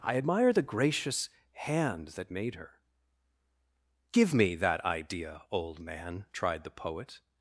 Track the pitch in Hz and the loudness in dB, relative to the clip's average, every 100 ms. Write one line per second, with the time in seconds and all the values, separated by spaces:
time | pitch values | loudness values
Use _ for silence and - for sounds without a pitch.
0 | - 127 139 196 247 233 139 107 143 143 | 0 0 2 4 4 4 0 2 2 2
1 | 143 - - _ _ - - 156 147 82 | -4 -4 -6 _ _ -12 -2 0 0 -2
2 | 78 - 87 92 113 90 80 _ _ _ | -8 -10 -8 -6 -6 -8 -16 _ _ _
3 | _ _ _ _ _ _ _ _ _ _ | _ _ _ _ _ _ _ _ _ _
4 | _ 240 208 143 98 85 92 82 90 82 | _ 4 6 6 4 4 2 2 0 -2
5 | 80 87 80 76 - 98 82 80 82 80 | -4 -8 -8 -12 -4 -4 -4 -10 -12 -10
6 | 87 90 101 - 90 80 78 - - 80 | -8 -10 -10 -4 -2 -2 -8 -10 -8 -8
7 | 127 - _ _ | -12 -18 _ _